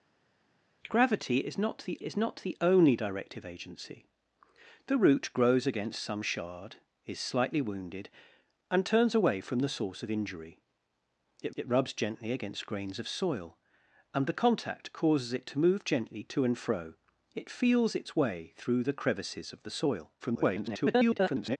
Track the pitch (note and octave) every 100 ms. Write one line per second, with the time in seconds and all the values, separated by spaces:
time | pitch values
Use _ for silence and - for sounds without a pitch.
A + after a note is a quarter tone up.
0 | _ _ _ _ _ _ _ _ - A3+
1 | B3 G#3+ - B2 - - G#3+ - - -
2 | - G3+ A3+ - F#3 - F3 F#3 D#3+ A#2+
3 | G#2 G2 - A2+ F#2 F2 F#2+ E2+ - -
4 | _ _ _ _ _ _ - - - C4+
5 | F3+ C#3 - - A#2+ B2+ C#3 A2+ G#2+ -
6 | - G#2 G#2 - F2 F2+ F#2+ - _ _
7 | - A#2 - B2+ B2+ D#3 A#2 G2 F#2 F#2+
8 | G2+ - - _ _ _ _ F#3 F#3 A3+
9 | A#3+ A3 F3 F#2+ - B2 C3+ - G2+ F2+
10 | G#2+ A2 G2+ F2 D#2+ E2 _ _ _ _
11 | _ _ _ _ C#3+ D3 B2 B2 C3+ -
12 | G#2+ A2+ A2+ B2+ G2+ G#2 - G2+ G2 F#2+
13 | A2 - F#3 A#2+ E2 _ _ _ _ _
14 | _ C3+ C#3 - A#3+ A#3+ - F#2 - -
15 | D#3+ D3+ A#2+ B2+ - C#3 E3+ G3+ - C#3+
16 | A2 A2+ - - B2 A#2+ - G2 D#2+ -
17 | _ _ _ - - - B3 A#3+ A3+ -
18 | - - B2+ F2 E2 - - B2 B2 C#3
19 | C3+ F#2+ F2 - - - G#2+ - D3+ G2
20 | D2+ _ - A#2 C3+ F#2+ G#2 G#2 D3 B3
21 | A#3 - F#3 B2+ G2+